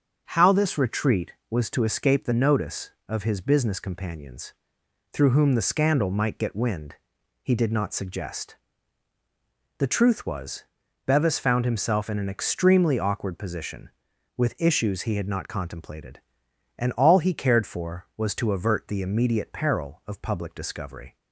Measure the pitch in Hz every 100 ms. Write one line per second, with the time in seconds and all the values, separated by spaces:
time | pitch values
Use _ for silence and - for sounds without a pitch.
0 | _ _ - - 185 196 202 - 127 -
1 | 147 101 82 - _ 120 117 - 110 -
2 | 139 135 - 120 135 139 78 - - _
3 | - 110 110 101 104 143 120 92 98 87
4 | 95 80 69 62 - _ _ _ _ _
5 | _ - 143 131 143 123 - - 156 151
6 | 95 101 110 - 107 98 123 85 73 -
7 | _ _ _ _ - 117 110 110 104 -
8 | 95 90 69 - - - _ _ _ _
9 | _ _ _ _ _ _ _ _ 135 -
10 | 247 220 - 71 67 - _ _ _ _
11 | - 143 160 - 131 123 120 113 - 107
12 | 104 104 98 95 - - 180 185 170 127
13 | 95 101 98 87 98 85 73 58 52 _
14 | _ _ _ - 120 - 165 - 110 92
15 | - 104 98 98 - 104 87 85 - 78
16 | 71 65 _ _ _ _ _ - 123 -
17 | 139 180 165 - 135 120 107 90 82 87
18 | _ - 107 - 110 98 104 110 - 101
19 | 92 107 120 113 - - 156 101 71 76
20 | - 101 - 95 85 - 76 - 71 67
21 | 62 _ _